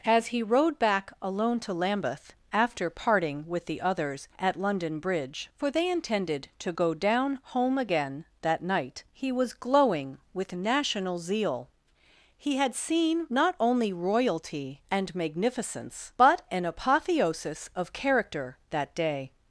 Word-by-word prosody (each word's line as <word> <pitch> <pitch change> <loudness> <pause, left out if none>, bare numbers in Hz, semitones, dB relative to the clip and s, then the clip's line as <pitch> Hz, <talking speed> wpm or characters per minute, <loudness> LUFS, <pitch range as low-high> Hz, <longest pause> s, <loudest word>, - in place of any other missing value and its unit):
As 230 0 +5
he 240 0 -1
rode 275 +8 +3
back 200 -4 +2
alone 215 +5 0
to 215 -3 -5
Lambeth, 190 +3 -2 0.2
after 220 -5 +2
parting 165 - +1
with 175 0 -4
the 160 - -4
others 160 -7 -2
at 185 -2 0
London 185 -6 -1
Bridge, 155 -5 -3
for 285 -1 -1
they 325 +4 +1
intended 200 - -1
to 185 - -4
go 170 -2 +1
down 250 - +2
home 255 +1 +1
again 160 - -1 0.2
that 160 0 0
night, 170 -7 -2
he 265 +1 -4
was 255 -2 0
glowing 240 - +3 0.2
with 185 0 -5
national 200 -3 0
zeal. 200 +5 -2 0.7
He 285 -2 -2
had 270 -3 +2
seen 325 +3 +1
not 310 +9 +3
only 230 -3 +3
royalty 170 - -1
and 190 -2 -1
magnificence 185 - -3
but 275 +8 +8
an 180 -1 -2
apotheosis 170 - +1
of 180 -1 -5
character 200 - 0
that 145 -3 -3
day. 145 -5 -2
195 Hz, 140 wpm, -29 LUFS, 165-250 Hz, 0.7 s, but